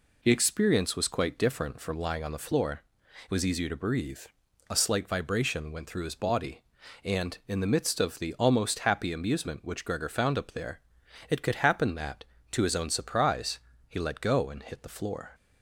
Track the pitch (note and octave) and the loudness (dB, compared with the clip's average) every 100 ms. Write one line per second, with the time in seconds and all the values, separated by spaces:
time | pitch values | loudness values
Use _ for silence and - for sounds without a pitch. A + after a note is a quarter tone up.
0 | _ _ A#2+ A#2+ - - G#3+ B2 F2 - | _ _ 4 4 4 4 4 4 2 -2
1 | - - E2+ - A2+ - D#2 - - D#2+ | -2 0 0 2 0 2 -6 -6 -6 -4
2 | E2+ E2 D2+ D2+ - D3+ E2 C#2+ _ _ | -2 -2 -4 -6 0 0 0 -4 _ _
3 | _ - - F#2+ F#2 E2+ E2 D#2+ G2 C3 | _ -20 -4 0 2 0 -2 -2 -2 -2
4 | C#2+ C2 - _ _ _ _ - - G2+ | -2 -10 -16 _ _ _ _ 2 4 2
5 | F#2+ F#2 E2 G#2 C3+ E2 D2+ D#2+ E2 F#2 | 0 -2 0 0 0 -2 -6 -10 -8 -6
6 | E2 - F#2 A#2+ E2 - _ _ - - | -6 -2 0 0 0 -12 _ _ -20 -10
7 | G2 F#2+ F2+ - - G2 F#2+ D#3 - - | -2 0 0 -6 -4 0 2 2 2 0
8 | F2+ - E2 - B2+ A#2+ G2+ - A2 G2+ | 0 0 -6 4 6 6 2 2 2 2
9 | F2 D#2+ F#2 D#3 E2+ D2 E2+ F2+ - E2 | 0 -2 0 0 -2 -6 -6 -6 -4 -4
10 | D#2 - B2+ C#3 - - - - _ _ | -2 0 0 0 -4 -8 -8 -10 _ _
11 | _ - - D#3 - - C#3+ - B2+ D#2+ | _ -20 -4 -2 0 4 4 4 0 0
12 | D2 - - _ _ - F#2+ F2 E2 - | -6 -8 -16 _ _ 0 2 2 0 -4
13 | - A2+ C#3 C2 - - - - - F#2 | -2 2 2 2 -4 -8 -14 -20 -8 -4
14 | D#2+ D2 G#2 C3 C#2 D2 - - - - | -4 -2 2 2 0 -6 -12 -14 -14 -6
15 | G#2 - - - _ _ | -6 -6 -10 -18 _ _